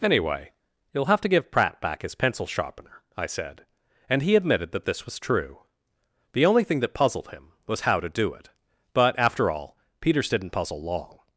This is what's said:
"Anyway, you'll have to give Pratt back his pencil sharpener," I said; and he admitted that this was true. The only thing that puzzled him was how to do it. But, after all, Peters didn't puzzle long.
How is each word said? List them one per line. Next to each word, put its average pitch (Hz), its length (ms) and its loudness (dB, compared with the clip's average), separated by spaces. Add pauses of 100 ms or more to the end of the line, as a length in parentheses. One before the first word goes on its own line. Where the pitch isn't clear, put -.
"Anyway, 80 500 0 (420)
you'll 139 120 -2
have 202 160 2
to 208 60 -2
give 185 240 2
Pratt 98 300 0
back 80 200 -6
his - 140 -10
pencil 117 300 -2
sharpener," - 580 -8 (140)
I 87 80 -4
said; 73 400 -10 (420)
and 135 140 0
he 190 120 4
admitted 131 380 2
that 95 140 -6
this - 180 -4
was - 160 -14
true. 76 400 -2 (720)
The 147 140 4
only 220 180 4
thing 147 160 -2
that 117 140 0
puzzled 120 380 0
him 73 200 -18 (140)
was 110 160 -4
how 98 180 2
to 82 100 -4
do 90 240 -2
it. - 160 -20 (440)
But, 123 260 2
after 117 300 2
all, 73 260 -8 (240)
Peters 151 280 2
didn't 95 220 -2
puzzle 82 300 -4
long. 82 380 -6 (180)